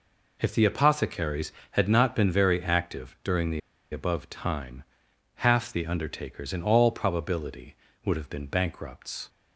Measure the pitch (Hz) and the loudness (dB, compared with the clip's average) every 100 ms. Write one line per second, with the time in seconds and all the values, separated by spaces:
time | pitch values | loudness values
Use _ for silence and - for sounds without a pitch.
0 | _ _ _ _ 110 - 107 - 143 143 | _ _ _ _ -2 4 2 4 2 4
1 | 101 - 78 73 78 - - - 95 113 | -2 -2 -2 -2 -4 -8 -2 0 4 4
2 | 123 - 98 90 95 90 92 87 - 69 | 4 2 2 4 2 2 2 0 0 -12
3 | 65 _ - 90 82 80 _ _ _ 73 | -12 _ -2 0 0 -2 _ _ _ -4
4 | 87 85 - - 92 76 64 64 - _ | -2 -2 -4 -6 -4 -4 -6 -14 -18 _
5 | _ _ _ - 123 120 - 87 80 87 | _ _ _ 0 2 2 0 -4 -2 -2
6 | 78 - 71 - 71 90 92 117 120 117 | -4 -6 -10 -10 -6 -4 2 4 4 2
7 | 101 85 80 85 73 65 64 _ _ _ | -2 -2 -2 -4 -4 -10 -16 _ _ _
8 | 101 80 76 73 71 90 90 - 67 65 | -2 -2 -4 -8 -4 -2 -2 -6 -14 -12
9 | - - - _ _ | -14 -14 -14 _ _